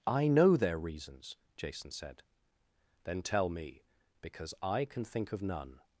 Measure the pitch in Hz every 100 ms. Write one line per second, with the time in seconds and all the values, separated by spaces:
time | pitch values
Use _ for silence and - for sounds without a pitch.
0 | - 131 151 143 185 165 95 82 82 76
1 | - 67 - - _ - 76 - 69 -
2 | 73 - _ _ _ _ _ _ _ _
3 | - 90 - 104 90 85 76 65 _ _
4 | _ _ 78 - 80 - 95 110 139 127
5 | 110 117 104 104 98 85 67 65 _ _